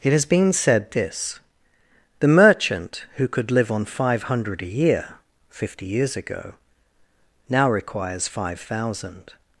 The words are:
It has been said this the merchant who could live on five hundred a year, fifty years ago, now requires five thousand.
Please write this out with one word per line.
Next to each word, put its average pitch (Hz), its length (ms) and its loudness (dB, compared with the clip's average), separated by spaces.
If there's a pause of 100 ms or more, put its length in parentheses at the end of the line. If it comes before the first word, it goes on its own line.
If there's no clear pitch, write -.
It 139 120 2
has 147 120 2
been 185 260 4
said 113 400 2
this - 480 -6 (800)
the 143 60 4
merchant 156 760 4 (120)
who 131 100 0
could 120 240 -4
live 123 200 2
on 107 140 0
five 123 380 -2
hundred 107 380 -4
a 90 60 -8
year, 120 480 0 (340)
fifty - 360 -10
years 117 320 -2
ago, 92 360 -10 (960)
now 131 200 2
requires 95 580 -4
five 90 320 -6
thousand. 107 760 -8 (260)